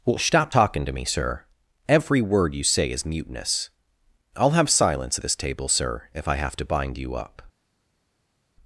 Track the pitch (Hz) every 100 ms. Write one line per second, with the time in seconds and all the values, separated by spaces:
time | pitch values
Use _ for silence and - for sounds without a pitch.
0 | - 113 - 165 151 127 104 - 69 65
1 | 64 - 64 62 _ _ _ _ - 151
2 | 156 139 101 101 85 71 71 - 71 65
3 | 80 80 - 62 - - - _ _ _
4 | _ _ _ - 131 165 151 - 95 69
5 | 64 - - - 71 65 67 - 65 57
6 | - 78 76 71 71 - 71 76 67 64
7 | 64 62 53 - - _ _ _ _ _
8 | _ _ _ _ _ _